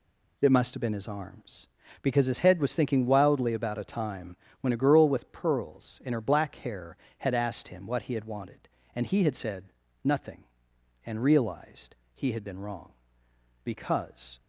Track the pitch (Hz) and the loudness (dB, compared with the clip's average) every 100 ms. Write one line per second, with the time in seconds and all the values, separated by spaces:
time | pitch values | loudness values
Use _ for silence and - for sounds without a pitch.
0 | _ _ _ _ 139 131 123 123 117 104 | _ _ _ _ 4 4 2 -4 -4 -4
1 | 104 101 92 98 - - - _ - - | -6 -10 -10 -16 -18 -20 -20 _ -20 -4
2 | 135 143 131 123 185 180 143 - 151 135 | 0 2 2 4 4 4 2 0 2 2
3 | 123 135 147 143 120 113 110 107 101 120 | 4 6 6 4 0 -2 -4 -6 -6 -6
4 | 110 95 90 90 _ _ 131 117 135 156 | -6 -6 -12 -16 _ _ -2 2 6 6
5 | 156 135 - - 170 135 82 82 - - | 6 2 -6 -4 -2 -2 -4 -12 -18 -12
6 | 131 117 110 147 151 - 131 101 85 - | -6 -4 0 0 0 -6 -10 -8 -12 -18
7 | - _ 139 120 120 - - 95 98 120 | -20 _ -2 0 -2 -4 -10 -12 -6 -6
8 | - 113 110 104 98 - _ _ _ 123 | -4 -6 -6 -10 -10 -18 _ _ _ -6
9 | 120 202 170 - 113 95 95 _ _ _ | 0 2 2 0 -6 -6 -12 _ _ _
10 | 139 147 - 85 _ _ _ _ _ _ | -2 -2 -4 -16 _ _ _ _ _ _
11 | - 110 131 151 110 80 - - - - | -8 -2 4 4 2 -6 -16 -20 -20 -20
12 | _ _ 135 113 104 95 104 90 - _ | _ _ -4 -4 -8 -8 -8 -10 -14 _
13 | _ _ _ _ _ _ - 110 - 147 | _ _ _ _ _ _ -8 -8 -2 -2
14 | 87 - - - | -4 -16 -18 -18